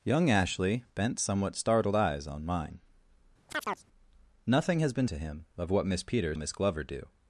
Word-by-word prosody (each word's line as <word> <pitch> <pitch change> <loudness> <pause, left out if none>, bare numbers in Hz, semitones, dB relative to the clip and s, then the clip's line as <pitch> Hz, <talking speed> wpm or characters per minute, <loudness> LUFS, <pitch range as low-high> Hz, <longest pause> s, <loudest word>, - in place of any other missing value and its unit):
Young 160 -2 +4
Ashley 95 +3 +2
bent 110 +6 -1
somewhat 100 -3 0
startled 110 -2 +3
eyes 75 -10 +2
on 75 0 -9
mine. 85 -2 -4 1.7
"Nothing 160 +8 +4
has 150 -4 +2
been 130 -1 +1
to 80 - -7
him 80 +1 -9
of 90 0 -5
what 100 0 +3
Miss 90 -1 0
Peters 90 -8 -1
Miss 75 -1 -4
Glover 95 -6 0
do. - - -10
95 Hz, 165 wpm, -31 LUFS, 80-115 Hz, 1.7 s, Young